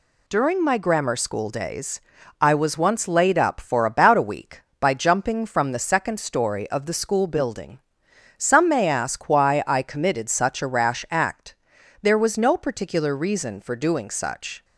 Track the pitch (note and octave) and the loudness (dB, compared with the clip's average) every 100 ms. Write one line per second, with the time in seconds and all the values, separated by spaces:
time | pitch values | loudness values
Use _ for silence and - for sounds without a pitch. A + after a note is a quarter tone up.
0 | _ _ _ G3+ C#4+ F#4+ D#4 A#3+ F3 D#3+ | _ _ _ 0 2 2 0 0 2 2
1 | C3+ A#2+ - A2+ G#2+ A2+ F2+ A#1+ C#3 - | 0 -2 -4 -4 -6 -6 -6 -8 -10 -12
2 | _ _ - _ D3+ D3+ D3+ D#3 F3 A3+ | _ _ -20 _ 2 4 0 0 0 0
3 | - E3 F#3 E3+ A2+ - - A#2+ A2+ A2+ | 0 2 4 2 0 0 -2 0 2 6
4 | F#3+ A3 G#2+ F#2 - - _ _ C#3 C3+ | 6 6 0 -8 -12 -20 _ _ 0 2
5 | E3+ F#3 A#3 A3+ A3 F3 C#3 B2 - F#3+ | 2 2 0 -4 -2 -2 -2 -4 -2 -2
6 | - G#3+ - C3+ A2+ G#2 G#2 C#3 C#3+ E3 | -2 -8 -6 -2 -2 -2 -4 -6 -4 -8
7 | - G3 F#3+ D3+ B2+ G#2 D2+ A#2 _ _ | -2 -2 0 -2 -4 -6 -14 -18 _ _
8 | _ _ _ _ - C#4+ F4 C#4 F3+ C3+ | _ _ _ _ 4 4 6 2 2 0
9 | A#2+ - - D3 C#3 C#3+ - C3+ - D3 | -2 -8 2 4 4 2 0 -2 -2 -4
10 | F3 C#3 A2 - B2+ - C3+ B2+ A#2 A#2+ | -2 -2 -6 -2 -2 -2 -2 0 0 -2
11 | - E3 B2 - - _ _ _ _ _ | -4 -2 -2 -4 -20 _ _ _ _ _
12 | G#3 G#3+ A3+ A3 A#3+ F4 - - F#3+ E3+ | 0 2 2 2 0 0 -4 -6 -4 -2
13 | D3+ C#3 F3 G#3 C#3 G2 - A#2 D3+ D#3 | -2 -2 -2 -2 -4 -10 -10 -4 -2 -2
14 | G2+ - D2+ - - - _ | -4 -8 -8 -8 -12 -14 _